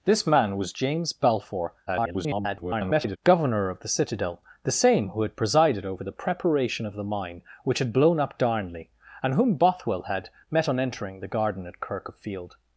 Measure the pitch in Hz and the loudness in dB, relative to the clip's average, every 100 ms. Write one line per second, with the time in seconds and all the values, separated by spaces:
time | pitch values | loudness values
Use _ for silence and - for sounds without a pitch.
0 | - 214 - 151 107 98 92 - 131 160 | 2 2 4 4 4 -2 -4 -2 -2 -2
1 | 170 - 131 110 - 95 85 _ - 92 | -4 2 2 2 -2 -6 -6 _ -4 -2
2 | 117 92 151 104 101 98 110 113 95 156 | -2 -2 -2 -2 -4 -4 -4 -2 0 0
3 | 113 90 - 180 143 107 95 92 - - | -2 0 4 4 2 0 -2 -4 -6 -4
4 | 151 101 92 87 _ - - - 254 208 | -2 -2 -4 -6 _ -8 -4 2 4 4
5 | 95 104 107 - 110 151 160 104 95 95 | 0 -2 -4 -2 2 4 4 2 -4 -6
6 | 95 - - 180 175 147 123 - 110 98 | -8 -6 -6 -2 0 2 0 -2 -6 -6
7 | 101 104 90 90 - - - - 127 127 | -4 -4 -6 -10 -18 -6 -2 0 2 4
8 | 156 165 135 - 120 110 92 85 80 _ | 4 4 -2 0 0 0 -4 -10 -14 _
9 | - - 135 135 254 147 180 180 - 92 | -20 -4 0 2 2 4 4 2 -2 -4
10 | - 95 - _ _ - - 127 117 - | -2 -4 -4 _ _ 0 0 0 -2 -4
11 | 98 95 95 113 107 95 87 - - 101 | -10 -8 -4 -2 -2 -2 -10 -12 -8 -8
12 | - - 110 95 90 - _ | -8 -12 -8 -8 -8 -16 _